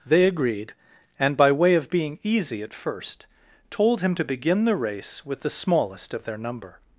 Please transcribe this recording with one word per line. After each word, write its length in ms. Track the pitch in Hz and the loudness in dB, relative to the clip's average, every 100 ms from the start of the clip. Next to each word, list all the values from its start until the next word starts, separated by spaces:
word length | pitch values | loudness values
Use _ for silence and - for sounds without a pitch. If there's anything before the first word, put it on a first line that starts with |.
They 200 | 123 165 | 4 4
agreed; 480 | 185 170 127 104 107 - _ _ _ _ | 4 2 -2 -2 -10 -16 _ _ _ _
and 180 | 139 143 | 0 6
by 140 | 143 | 6
way 240 | 143 180 | 6 4
of 160 | 170 135 | 4 2
being 260 | 180 151 151 | -2 -2 -6
easy 400 | 208 226 160 107 | -2 -2 -2 -6
at 100 | 107 | -8
first, 540 | - 160 101 - - - _ _ _ _ | -8 -8 -8 -12 -16 -20 _ _ _ _
told 320 | - 220 233 | 0 2 2
him 140 | 185 | 0
to 100 | 175 | 0
begin 400 | 139 127 143 196 | -2 -2 0 2
the 100 | 226 | 2
race 500 | 190 110 104 - - | 0 -2 -6 -10 -14
with 160 | 143 135 | -10 -6
the 80 | - | -4
smallest 640 | - - 170 104 95 - | -2 2 2 0 -6 -8
of 120 | 117 | -8
their 140 | - 110 | -8 -8
number. 420 | 117 120 95 - _ | -8 -10 -14 -20 _